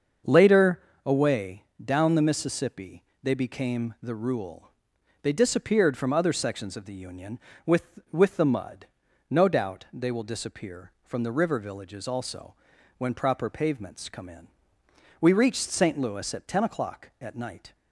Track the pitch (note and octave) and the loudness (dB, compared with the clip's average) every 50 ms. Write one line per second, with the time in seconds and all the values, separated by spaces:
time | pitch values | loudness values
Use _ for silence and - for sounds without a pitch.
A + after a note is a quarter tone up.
0 | _ _ _ _ _ A2+ C3 E3 F#3+ G3+ G3 G3 F#3+ F#3 F3 - _ _ _ _ | _ _ _ _ _ 6 8 8 10 10 8 8 6 4 2 -2 _ _ _ _
1 | _ C3 C#3 C3+ C#3+ D3 C#3 A2+ G2 F#2 F#2 G2+ _ _ _ - A2+ A2+ C3+ D3 | _ 0 2 2 4 2 2 0 -4 -8 -14 -18 _ _ _ -16 -4 0 2 2
2 | D#3+ D#3+ E3 D#3+ D3+ D#3 D3 - - C#3 - - C#3 A#2 _ - F#2+ F2+ F2 F2+ | 4 4 4 4 4 2 0 -2 -4 -6 -6 -4 -6 -6 _ -8 -14 -14 -16 -20
3 | _ _ _ _ - C3 C3+ B2+ C3 A#2 - - C3+ B2 B2 A#2+ A#2 A#2 A2 _ | _ _ _ _ -2 -2 0 0 -2 -6 -4 -6 -4 -4 -2 -4 -4 -6 -8 _
4 | - A#2 A#2 G#2+ A2 B2+ C3 A#2 G2 F2 D#2+ E2 - _ _ _ _ _ _ _ | -10 -10 -8 -6 -4 -4 -4 -4 -6 -10 -12 -18 -20 _ _ _ _ _ _ _
5 | _ _ _ _ - C#3+ D3 D3 A#3+ - - B3 _ - G#3 G#3+ F#3+ D3+ B2+ - | _ _ _ _ -2 -2 2 2 2 2 2 -4 _ 2 2 4 4 4 2 0
6 | C#3 B2+ C#3 D#3+ F3 F3 D3 - - B2 A2 - A2 G2 - A2+ F#2+ G#2+ G2+ F#2 | -2 0 0 2 2 0 0 0 -4 -4 -4 -6 -10 -10 -10 -12 -12 -12 -14 -12
7 | F#2+ F2+ F2+ F2+ F#2 G2+ A#2+ - _ - - - _ D#3+ E3+ E3+ - _ _ - | -12 -12 -12 -12 -12 -12 -12 -12 _ -20 -20 -10 _ 2 2 2 2 _ _ -20
8 | _ _ - D#3 G3 F#3+ - - E3 C#3+ A#2+ G2+ F#2 - - - - _ _ _ | _ _ 2 2 2 2 4 2 2 2 2 0 -2 -8 -18 -20 -20 _ _ _
9 | _ _ _ _ _ _ B2+ D#3+ F#3+ F#3+ E3 C3+ G2+ F#2+ F#2+ - - _ - B2+ | _ _ _ _ _ _ 2 4 4 4 4 0 -2 -2 -8 -12 -18 _ -12 -8
10 | B2 B2 A#2+ A#2 A2 G#2 A#2 - - A2 _ - - G2 F2 F2 F2+ - _ _ | -6 -6 -4 -6 -6 -8 -8 -8 -8 -10 _ -10 -14 -12 -12 -14 -18 -20 _ _
11 | _ _ - A#2+ A#2 A#2 A#2 D3 F3 E3+ D3+ A#2 G2+ G2+ G2 G2 F#2+ E2+ G2+ G2 | _ _ -4 -4 -4 -2 0 0 0 0 0 -4 -4 -8 -12 -12 -14 -14 -14 -12
12 | F#2 C3 B2+ B2+ B2 - - - - - _ _ _ _ _ _ _ _ _ _ | -8 -6 -6 -6 -6 -8 -12 -12 -16 -18 _ _ _ _ _ _ _ _ _ _
13 | B2+ B2+ A#2 - - C3+ B2+ - B2 A2 - - D3+ D#3+ D3 A#2+ G2+ F2 D2+ - | -4 -4 -4 0 0 0 0 0 -4 -8 -4 -2 -2 -2 -2 -4 -10 -14 -14 -16
14 | - - - - F#2 F2 E2+ D#2 - _ _ _ _ _ _ _ _ _ _ _ | -16 -14 -14 -14 -14 -14 -16 -18 -20 _ _ _ _ _ _ _ _ _ _ _
15 | _ _ _ _ - E3 F#3+ G3+ B3 C4+ - - - - - - F#3+ D#3+ C#3 D3 | _ _ _ _ 4 6 6 6 4 2 2 -2 -6 -6 0 2 2 2 2 -2
16 | C3 A2+ G2+ G2 - - - G2+ _ - - F#3+ A3+ G#3 - - B2+ F#2 - _ | -4 -4 -4 -6 -8 -8 -10 -10 _ -4 -2 -2 -2 -2 -2 -6 -6 -6 -6 _
17 | - - _ _ C3 G#2+ - A#2 A#2+ A2 E2+ - - - _ _ _ _ | -20 -20 _ _ -14 -12 -10 -10 -10 -10 -12 -16 -20 -20 _ _ _ _